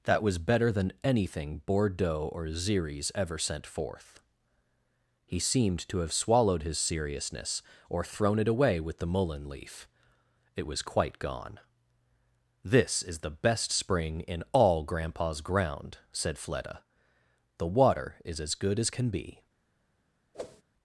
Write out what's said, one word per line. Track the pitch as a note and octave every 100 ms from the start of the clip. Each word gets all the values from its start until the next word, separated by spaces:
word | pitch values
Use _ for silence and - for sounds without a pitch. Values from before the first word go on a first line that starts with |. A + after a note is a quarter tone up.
"That | - D#2+
was | G#2+ F2+
better | E2 A#2 A#2
than | G#2 F#2 -
anything | C3+ A#2+ F#2 F2 D2 D#2
Bordeaux | - G2 G#2 F2+ F2 D#2 D2+
or | E2+ D#2+
Xeres | E2 F2+ G2 D#2 D2 -
ever | G2+ F2 D#2+
sent | - D2 -
forth." | - C2+ G1+ - - _ _ _ _ _ _ _ _ _ _
He | _ F2+
seemed | - C3+ G#2+ F2 -
to | F#2+
have | E2
swallowed | - - A#2+ G#2+ F2
his | D2+ D#2+
seriousness, | - D#2+ D2 C#2 - B1 - - - - _
or | F2
thrown | - - G#2 G#2+
it | G#2+
away | A2+ C#3 F2
with | D#2+ -
the | E2+
mullein | F#2 F2+ D2 C#2+
leaf. | C#2 - - - _ _ _ _ _ _
It | - D2
was | C2+
quite | - A2 D#2 -
gone. | D2+ B1+ A1+ - _ _ _ _ _ _ _ _ _ _
"This | F#2+ A#2+ - -
is | F#2 E2
the | D#2+
best | D2+ A2+ A2+ -
spring | - - F2+ D#2+ D#2+
in | - E2+ -
all | C3+ G#2 E2
grandpa's | D2+ E2 D#2+ - E2 D2+
ground," | D#2+ F#2+ E2 C#2+ - - _
said | - F2 D2
Fleda. | - C#2+ - - _ _ _ _ _ _ _ -
"The | E2+
water | G#2+ C3 D2+ B1+ -
is | - D#2
as | D2+
good | - G2 G2+
as | A#2
can | - B2
be." | F#2 - - _ _ _ _ _ _ _ _ _ - - - _ _